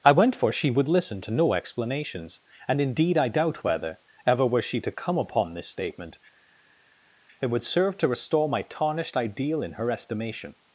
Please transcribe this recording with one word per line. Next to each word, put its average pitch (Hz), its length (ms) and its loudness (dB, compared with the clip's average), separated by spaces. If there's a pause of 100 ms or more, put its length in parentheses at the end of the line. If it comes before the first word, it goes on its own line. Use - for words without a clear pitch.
I 143 80 10
went 165 240 6
for 113 160 2
she 135 200 0
would 131 160 2
listen 151 340 0
to 107 100 -8
no 127 220 2
explanations; 113 880 -6 (260)
and 143 140 2
indeed 156 380 2
I 135 80 2
doubt 156 360 -2
whether, 80 360 -2 (260)
ever 127 200 4
were 120 160 2
she 113 200 -4
to 104 100 -4
come 175 280 -4
upon 98 340 -2
this 85 140 -8
statement, 87 500 -8 (1200)
it 135 60 0
would 120 160 0
serve 185 340 0
to 156 100 0
restore 151 400 0
my 143 140 -2
tarnished 156 560 -4
ideal 131 460 -2
in 82 100 -6
her 117 160 -2
estimation. 113 640 -6 (220)